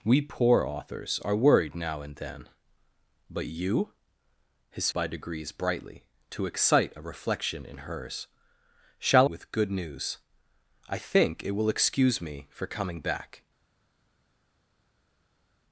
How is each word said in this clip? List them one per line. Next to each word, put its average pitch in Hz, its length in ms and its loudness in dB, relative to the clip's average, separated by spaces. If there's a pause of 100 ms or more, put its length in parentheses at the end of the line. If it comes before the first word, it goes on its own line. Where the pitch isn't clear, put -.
We 123 180 6
poor 120 420 4
authors 65 600 -6
are 104 120 2
worried 107 400 6
now 80 260 -4
and 73 140 -10
then. 71 340 -10 (800)
But 85 160 -4
you?' 95 440 -2 (800)
His - 200 -4
by 85 140 -2
degrees 80 460 -6
brightly, 90 520 -4 (280)
to 95 140 -2
excite - 500 2
a 78 60 -14
reflection 82 640 -4
in - 260 -12
hers. 76 360 -8 (720)
'Shall 135 320 6
with - 280 -4
good 104 180 2
news? 82 460 -6 (720)
I 98 80 -4
think 101 480 0
it 101 60 -2
will 107 180 2
excuse 127 520 2
me 73 300 -8
for - 160 -6
coming 90 340 -4
back.' - 440 -6 (2250)